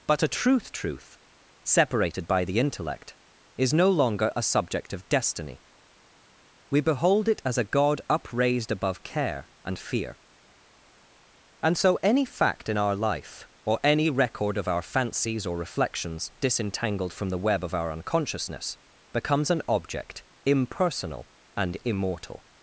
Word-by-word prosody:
But 150 +1 +3
a - - +5
truth 250 - +2
truth, - - -7 0.5
separated 85 - +3
by 95 -1 +2
the 95 +5 0
intellect, 140 +3 -3 0.4
is 130 +1 +2
no 180 +4 +6
longer 130 - +3
a - - -1
subject - - 0
of - - -9
destiny. 75 -6 0 1.1
We 145 +1 +4
behold 175 - +3
it 220 - +2
as 130 -2 0
a 125 - +2
god 145 +6 +2
upraised 125 -6 +1
above 95 -3 -2
care - - -4
and - - -5
fear. - - -5 1.4
And 165 +2 +3
so 185 +1 +5
any 250 +8 +4
fact 245 - 0
in 110 - 0
our 105 -1 +2
life, 105 0 -4 0.2
or 110 +1 +1
any 150 +2 +5
record 115 -7 0
of 100 - -3
our 85 - +1
fancies 115 0 -1
or 85 -2 -3
reflections, 85 -1 -3
disentangled 105 -7 0
from 100 - -4
the 90 - -2
web 105 +1 +1
of 90 0 -4
our 85 -2 -2
unconsciousness, 80 +1 -3 0.3
becomes 145 +3 +1
an 165 -3 +2
object - - -3 0.2
impersonal 135 - 0 0.3
and 95 -2 -1
immortal. 95 -7 -4
120 Hz, 145 wpm, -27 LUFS, 95-150 Hz, 1.4 s, no